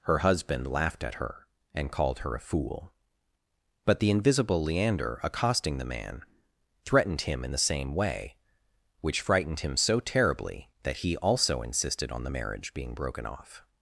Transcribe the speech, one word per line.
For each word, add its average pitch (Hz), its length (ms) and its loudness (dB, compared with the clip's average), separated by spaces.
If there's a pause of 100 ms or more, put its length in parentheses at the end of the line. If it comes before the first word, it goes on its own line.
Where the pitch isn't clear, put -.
Her 80 180 2
husband 78 480 2
laughed 71 360 0
at 60 120 -6
her - 320 -8 (260)
and 71 180 -2
called 67 280 0
her 60 160 -4
a 62 40 -8
fool. - 520 -4 (920)
But 104 140 6
the 104 120 6
invisible 104 520 4
Leander 80 600 0
accosting 82 540 0
the 65 80 -4
man, 57 380 -8 (600)
threatened 101 360 4
him 64 220 -4
in 64 100 -4
the 67 60 -2
same 69 360 0
way, 78 420 -2 (640)
which 78 200 0
frightened 82 400 2
him 67 160 -2
so 113 220 2
terribly 65 720 0 (140)
that 65 140 -2
he 87 200 0
also 87 440 2
insisted - 500 -4
on 60 120 -6
the 67 60 -4
marriage 52 460 -6
being 60 200 -8
broken 62 320 -6
off. - 380 -14 (180)